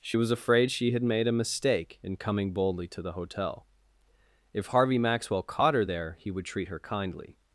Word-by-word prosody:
She - - -2
was 115 +1 +3
afraid 120 +1 +4
she 120 -1 +1
had 120 0 0
made 115 0 +2
a - - +4
mistake 115 0 0
in 95 +1 -6
coming 100 -2 -2
boldly 95 -3 -1
to - - -11
the 90 -2 -7
hotel. 85 -1 -6 0.9
If 105 -2 -4
Harvey 130 0 +5
Maxwell 115 -5 +1
caught 155 +9 +3
her 110 - +4
there 85 -3 -4
he 105 - -8
would 95 -1 -6
treat - - -5
her - - -9
kindly. 100 -4 -7
105 Hz, 200 wpm, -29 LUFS, 95-120 Hz, 0.9 s, Harvey